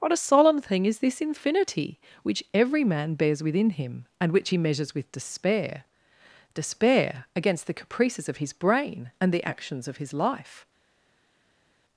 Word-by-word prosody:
What 320 - +1
a 345 - +4
solemn 295 0 +7
thing 195 -5 0
is 220 0 +1
this 260 +6 -1
infinity 310 +4 -1 0.2
which - - -2
every 260 +8 +4
man 160 - 0
bears 150 -1 +1
within 185 +8 +2
him, 130 - -8
and 175 -2 +1
which 195 +2 +2
he 185 - +1
measures 150 -3 -1
with 145 -3 -7
despair 165 +2 -3 0.7
despair 160 - +2
against 180 -2 0
the 175 - -3
caprices 240 - -2
of 145 - -5
his 145 -1 -6
brain 200 - 0
and 185 -1 +3
the 175 - 0
actions 140 -3 -7
of 130 - -10
his 145 -2 -10
life! 230 - -3
180 Hz, 160 wpm, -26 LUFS, 150-245 Hz, 0.7 s, solemn